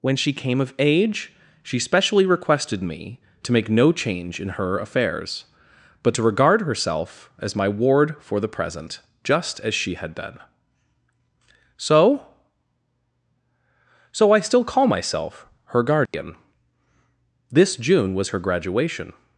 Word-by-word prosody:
When 135 +1 0
she 135 +2 0
came 130 -1 -3
of 130 -1 -3
age 195 +10 +1 0.3
she 130 - -4
specially 190 - +3
requested 150 - 0
me 100 +6 -10 0.2
to - - -5
make 115 -2 +2
no 120 +8 +5
change 90 - -5
in 100 - -7
her 95 +1 -4
affairs, - - -3 0.6
but - - +1
to 115 - -1
regard 115 -3 +4
herself - - -4
as - - -7
my 100 0 0
ward 135 +9 +2
for 105 - -4
the 110 - -3
present, 110 - -8 0.2
just - - -1
as - - -2
she - - -2
had - - -11
been. - - -12 1.4
So 160 - +4 1.9
So 215 -2 +4
I 215 - +7
still 230 +4 +2
call 265 +3 +2
myself - - -3 0.2
her 120 0 0
guardian. 150 -1 -1 1.1
This 185 +4 +5
June 140 - +2
was 95 0 -3
her 100 - -4
graduation. 90 -2 -3
135 Hz, 135 wpm, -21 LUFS, -, 1.9 s, I